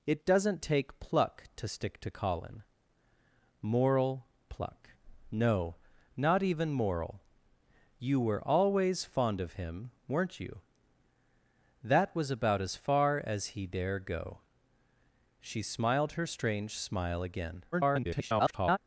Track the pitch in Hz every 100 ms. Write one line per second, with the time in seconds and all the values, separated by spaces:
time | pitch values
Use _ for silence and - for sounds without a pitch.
0 | - 151 - 190 208 170 - 147 143 -
1 | - 156 120 - - - 104 - 104 -
2 | - - 98 85 - 107 - _ _ _
3 | _ _ _ _ _ _ 107 120 131 135
4 | 131 131 - _ _ - - - - -
5 | - - - 110 117 101 85 - - -
6 | _ - 147 190 190 156 160 139 104 85
7 | 80 113 _ _ _ _ _ _ _ _
8 | 123 139 117 101 - 156 202 196 185 185
9 | - - 120 95 87 - 82 87 123 _
10 | - 143 185 - 92 92 _ _ _ _
11 | _ _ _ _ _ _ _ _ 110 147
12 | 196 170 139 123 117 101 95 - - 143
13 | 143 147 - 104 - 104 95 95 92 98
14 | 95 82 90 - _ _ _ _ _ _
15 | _ _ _ _ - 110 98 - 113 135
16 | 151 - 165 - 117 104 107 - - 98
17 | 87 87 90 92 82 87 - 175 143 139
18 | 110 80 - 127 - - 90 -